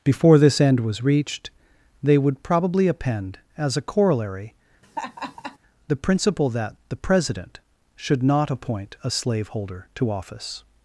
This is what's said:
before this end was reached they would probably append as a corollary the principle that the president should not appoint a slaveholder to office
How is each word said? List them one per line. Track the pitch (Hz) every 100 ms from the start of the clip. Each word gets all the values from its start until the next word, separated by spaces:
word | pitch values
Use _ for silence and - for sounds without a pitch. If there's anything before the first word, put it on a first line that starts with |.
before | - - 165 156
this | 147 -
end | 143 127
was | 113 104
reached | 127 147 143 - - _ _ _ _ _
they | 139 143
would | 139 135
probably | - 170 180 185 190
append | - - 110 95 95 _
as | - 147 131
a |
corollary | - - 202 131 104 95 107 _ _ _ _ - 285 - - - 294 - _ _ -
the |
principle | 143 - 190 208 170 139
that | 117 107 - _
the | 123
president | - 190 147 95 - - _ _ _
should | _ - 139
not | 131 143 147
appoint | 135 - 107 101 -
a | 127
slaveholder | - 127 110 104 113 98 92 -
to | - 120
office | 101 - 107 - - _ _